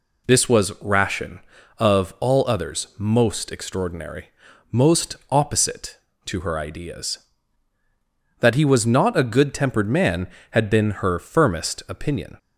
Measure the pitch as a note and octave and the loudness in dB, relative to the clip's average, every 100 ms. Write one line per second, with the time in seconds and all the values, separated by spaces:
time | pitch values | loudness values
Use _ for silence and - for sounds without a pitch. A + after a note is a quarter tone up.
0 | _ _ - B2 - A2+ F#2+ - G2+ G2 | _ _ 2 2 4 2 2 -6 0 2
1 | G2 - - F2+ _ - _ _ A2 G2 | 2 -4 -10 -14 _ -20 _ _ 2 4
2 | F#2 - B2 C3+ - G#2 D2+ - - - | 0 -4 0 2 2 -2 -4 -8 -12 -6
3 | G#2+ A#2 A2+ - - - - F#2+ F2+ E2+ | 0 2 2 -2 -10 -12 -8 -6 -6 -6
4 | D2+ D2+ - _ - _ _ A2+ D3 E3+ | -12 -14 -16 _ -20 _ _ 2 4 4
5 | - - _ C#3 D3 - - - - - | -2 -12 _ -2 0 -2 -2 -6 -16 -20
6 | _ _ - F2 E2+ D#2 D2+ E2+ E2+ - | _ _ -10 -6 -4 -6 -6 -10 -14 -10
7 | - - _ _ _ _ _ _ _ _ | -10 -10 _ _ _ _ _ _ _ _
8 | _ _ _ _ A#2+ A#2+ D3 C3 A2 B2 | _ _ _ _ 2 2 2 2 4 2
9 | G#3 G3 B2 A#2 C#3+ - C3+ A2 G2+ D3+ | 2 0 0 2 0 0 -2 0 0 0
10 | E3 E2+ F2+ - _ A#2 G#2+ A2 G#2+ G2 | 0 -2 -8 -12 _ -2 2 2 2 -2
11 | G2 F2 - - C#3+ D#2+ - - - F#2+ | -4 -4 -2 2 2 0 -8 -10 -12 -8
12 | - C3 C#2 - _ | -4 -4 -8 -18 _